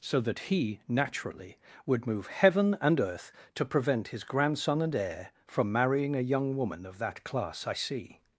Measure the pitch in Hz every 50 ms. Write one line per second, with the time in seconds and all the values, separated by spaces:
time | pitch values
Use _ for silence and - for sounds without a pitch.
0 | - - - 135 113 117 104 - - - 196 185 131 107 104 - _ - 120 127
1 | 143 131 - - - 98 - - 92 92 - _ _ - - - - - 131 117
2 | 117 127 110 104 98 - - - - 190 170 196 202 202 202 - - 147 165 143
3 | 104 92 90 85 - - - - - - _ - 147 - - 147 123 143 131 110
4 | 101 - - 107 - - - 135 143 151 151 143 - - 147 156 165 165 147 113
5 | 98 92 80 85 92 - _ _ _ - - - 117 104 104 120 127 131 135 143
6 | 143 143 143 131 127 127 135 135 139 135 135 135 127 98 - 85 92 95 92 98
7 | 113 101 - - _ - - 127 101 82 - - - 120 98 - - - 143 120
8 | 87 - - _ _ _ _